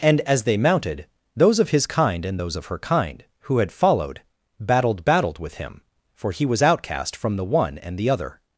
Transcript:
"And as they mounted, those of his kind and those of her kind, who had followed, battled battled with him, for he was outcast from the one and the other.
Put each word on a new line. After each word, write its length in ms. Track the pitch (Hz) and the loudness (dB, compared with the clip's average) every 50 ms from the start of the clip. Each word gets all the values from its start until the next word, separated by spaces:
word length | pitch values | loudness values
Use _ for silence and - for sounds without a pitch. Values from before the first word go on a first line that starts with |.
| - | 6
"And 180 | 156 151 147 | 4 4 4
as 220 | - 139 139 127 107 | 2 2 0 2 2
they 140 | 123 107 | 0 2
mounted, 480 | 104 117 160 190 170 - 90 76 71 - _ _ _ _ _ _ | 4 4 2 2 2 -2 -6 -8 -8 -12 _ _ _ _ _ _
those 240 | 113 160 208 233 214 | 4 4 4 6 4
of 100 | 202 - | 2 2
his 160 | - 143 - | 2 0 0
kind 400 | - - - 156 117 87 85 85 | 0 0 2 2 2 0 -2 -4
and 160 | 95 98 90 | -4 -4 -4
those 160 | 87 87 82 | -4 -4 -6
of 120 | 87 - | -8 -8
her 120 | - 92 82 | -8 -10 -10
kind, 460 | - - 165 165 101 76 65 - - _ _ _ | -4 -2 0 0 0 -2 -8 -14 -20 _ _ _
who 180 | _ - 135 120 | _ -2 0 0
had 140 | 104 87 | 0 0
followed, 480 | - - - 196 160 104 76 69 65 - _ _ _ _ _ _ _ _ | 0 2 2 4 4 2 0 -6 -8 -14 _ _ _ _ _ _ _ _
battled 420 | 107 101 123 127 123 117 110 87 | -2 0 2 2 2 0 -2 0
battled 380 | 82 143 156 180 147 85 76 - | 0 2 2 2 0 -2 -6 -8
with 140 | 82 76 - | -10 -10 -10
him, 260 | - 80 57 - - _ _ _ _ _ _ _ | -10 -12 -12 -12 -18 _ _ _ _ _ _ _
for 160 | _ - 104 | _ -6 -6
he 140 | 90 - 147 | -2 -2 0
was 180 | 131 120 104 | 0 2 2
outcast 540 | 143 156 170 - - - 80 67 65 - - | 4 2 2 0 -2 -8 -8 -6 -6 -8 -10
from 180 | - - 110 104 | -6 -4 -4 -2
the 100 | 95 92 | -2 -2
one 340 | 92 127 165 117 76 69 - | 0 0 0 0 0 -4 -10
and 200 | - 87 90 90 | -12 -10 -6 -2
the 120 | 104 123 | 0 0
other. 280 | 135 92 76 65 - _ _ _ _ | 0 -2 -4 -10 -12 _ _ _ _